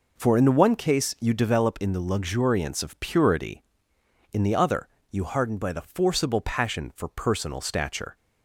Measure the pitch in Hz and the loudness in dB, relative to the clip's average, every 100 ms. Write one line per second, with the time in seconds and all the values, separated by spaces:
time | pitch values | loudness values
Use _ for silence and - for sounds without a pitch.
0 | _ _ 123 113 135 131 208 233 160 139 | _ _ 2 6 6 6 4 2 0 0
1 | - - 113 113 110 117 113 - 101 92 | 0 -2 -2 0 2 2 2 0 -2 -2
2 | 90 98 87 110 127 107 76 71 76 - | 0 -2 -2 0 2 2 0 -6 -10 -10
3 | - 170 135 80 57 50 _ _ _ _ | -2 2 4 2 -4 -12 _ _ _ _
4 | _ _ _ 104 101 107 175 - - _ | _ _ _ 0 2 2 2 0 -6 _
5 | _ 98 87 139 120 107 95 82 - - | _ -6 -4 -2 -2 -2 -4 -6 -10 -2
6 | 185 - 139 113 - - 117 - 69 - | 0 0 -2 -2 -2 -2 -4 -4 -10 -10
7 | 85 - - 104 76 67 - 87 71 - | -10 -4 -2 -2 -4 -8 -4 -4 -4 -6
8 | - - _ _ | -12 -16 _ _